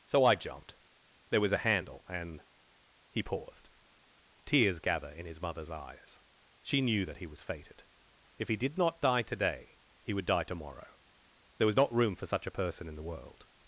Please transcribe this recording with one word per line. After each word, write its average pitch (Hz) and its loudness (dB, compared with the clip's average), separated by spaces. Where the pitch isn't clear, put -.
So 135 6
I 117 8
jumped. 73 -10
There 110 6
was 101 6
a 90 2
handle, 90 0
and' 85 -6
He 113 0
paused. - -6
Tears 104 4
gather 80 -2
in 80 -12
his 80 -10
mother's 80 -6
eyes. 73 -12
She 139 0
knew 110 2
that 78 -8
he 90 -10
was 76 -12
fated. - -10
If 107 -4
he 110 2
did 143 -2
not 170 2
die 123 4
today 98 -2
he 107 -4
would 98 -2
die 87 2
tomorrow. 76 -8
There 110 4
was 104 2
not 135 4
room 117 2
for 98 -8
such 95 -4
a 95 -4
person 87 -4
in 78 -8
the 76 -10
world. 78 -10